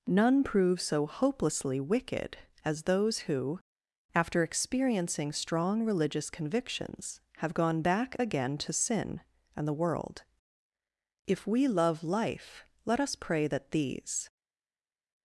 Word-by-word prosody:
None 245 +8 +6
prove 185 -6 +3
so 150 -4 +1
hopelessly 155 - 0
wicked 220 - -2 0.3
as 155 0 -2
those 205 +6 +2
who, 145 +1 -2 0.6
after 170 0 +3
experiencing 175 - 0
strong 170 +8 0
religious 150 -8 0
convictions, 175 +10 -4 0.2
have 160 0 -3
gone 165 -2 +1
back 205 +9 +1
again 145 - 0
to 165 - -4
sin 190 0 +1 0.4
and 150 0 -2
the 150 - 0
world. 165 0 -3 1.0
If 190 -2 -1
we 245 +7 +3
love 165 -6 +3
life, 195 +8 -3 0.2
let 230 +3 +2
us 280 0 +1
pray 155 -3 -1
that 140 -2 -4
these 150 -5 -2
170 Hz, 120 wpm, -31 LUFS, 150-220 Hz, 1.0 s, None